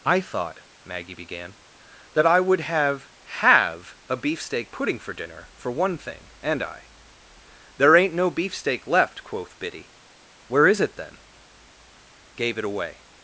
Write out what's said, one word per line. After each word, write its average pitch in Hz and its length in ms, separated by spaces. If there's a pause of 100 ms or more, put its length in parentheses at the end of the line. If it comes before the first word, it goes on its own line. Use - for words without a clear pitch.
I 175 140
thought," 92 420 (220)
Maggie 90 300
began," 87 460 (560)
that 156 120
I 175 140
would 185 220
have 143 480 (320)
have 98 560 (100)
a 131 80
beefsteak 123 560
pudding 202 280
for - 120
dinner, 82 420
for - 160
one 165 280
thing, - 340 (100)
and 143 220
i"" - 240 (880)
There 147 180
ain't 180 180
no 180 160
beefsteak 147 600
left," 160 340
quoth - 380
Biddy, 82 320 (560)
"Where 143 180
is 202 140
it, - 160
then.''"" 80 260 (1120)
Gave 117 220
it 107 60
away. 95 400 (180)